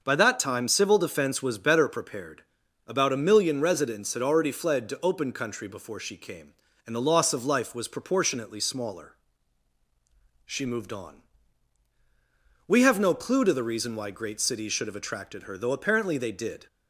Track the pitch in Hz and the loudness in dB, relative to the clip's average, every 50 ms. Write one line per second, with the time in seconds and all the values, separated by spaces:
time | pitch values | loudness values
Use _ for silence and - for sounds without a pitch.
0 | _ 135 139 151 202 247 247 247 - 139 127 123 123 117 - - 202 196 214 202 | _ 0 4 6 6 4 4 2 -2 -2 0 -2 0 0 2 2 4 4 4 4
1 | 175 151 - 151 139 135 131 - - 131 113 101 95 147 160 165 143 117 - 120 | 4 0 0 0 0 0 -2 -2 -4 -4 -4 0 2 4 4 4 4 2 0 -8
2 | - - - 101 87 80 78 - _ _ _ _ _ _ _ _ _ - 117 135 | -10 -10 -12 -12 -12 -12 -18 -20 _ _ _ _ _ _ _ _ _ -6 0 0
3 | 135 139 135 135 143 180 214 214 190 165 147 139 147 175 185 160 147 120 110 101 | 2 2 2 0 4 6 6 6 6 4 0 0 0 0 2 0 0 -2 -2 -8
4 | 101 - - 120 123 135 156 165 156 147 120 - - 170 147 127 117 101 135 - | -8 -8 -4 -2 0 2 2 2 2 0 -4 -2 -2 0 0 0 -2 -6 -8 -2
5 | - 185 185 - 151 127 113 - 120 107 98 - 113 98 101 95 - - 107 95 | 0 -2 0 0 -4 -6 -4 -6 -8 -8 -8 -10 -12 -12 -12 -14 -12 -10 -10 -10
6 | - - 104 87 - - 98 82 76 71 _ _ _ _ _ _ _ - 113 117 | -10 -12 -12 -12 -14 -14 -14 -14 -16 -20 _ _ _ _ _ _ _ -8 -6 -2
7 | 127 151 165 170 151 - - 131 117 139 143 131 113 - - 120 110 - - 139 | 2 4 4 4 4 4 0 -2 -2 0 0 0 -2 -4 -8 -8 -10 -8 -8 -10
8 | - - 185 190 165 - - 123 110 104 107 104 - - - 131 120 110 95 85 | -4 -2 0 0 0 0 -2 -4 -8 -10 -8 -6 -6 -4 -4 -4 -6 -6 -8 -10
9 | 76 - _ _ _ _ _ _ _ _ _ _ _ _ _ _ _ _ _ _ | -16 -20 _ _ _ _ _ _ _ _ _ _ _ _ _ _ _ _ _ _
10 | _ _ _ _ _ _ _ _ _ - - - 139 123 120 120 104 92 113 101 | _ _ _ _ _ _ _ _ _ -12 -8 -6 -4 -4 -4 -6 -6 -8 -12 -12
11 | 90 76 71 - _ _ _ _ _ _ _ _ _ _ _ _ _ _ _ _ | -12 -16 -20 -20 _ _ _ _ _ _ _ _ _ _ _ _ _ _ _ _
12 | _ _ _ _ _ _ _ _ _ _ _ _ _ - 185 247 247 269 240 190 | _ _ _ _ _ _ _ _ _ _ _ _ _ 4 6 8 8 8 6 6
13 | 208 185 160 - - - 254 269 254 190 156 131 117 117 117 113 107 120 113 107 | 4 2 2 2 0 0 2 4 4 4 2 2 0 -2 -2 -2 -4 -4 -6 -6
14 | 104 104 95 - 113 104 107 - - - 127 107 110 104 - - 123 104 98 101 | -8 -8 -8 -8 -8 -8 -4 -4 -4 -4 -2 -4 -4 -6 -4 -4 -6 -6 -8 -10
15 | - - 120 101 95 - - 98 - - 98 92 113 120 139 135 - 196 220 220 | -8 -8 -8 -10 -10 -12 -14 -16 -12 -12 -10 -4 -2 -2 -2 0 0 2 2 2
16 | 220 190 156 131 123 113 101 90 117 104 80 - - _ _ _ _ | 2 0 -2 -2 -2 -4 -6 -6 -8 -8 -8 -10 -18 _ _ _ _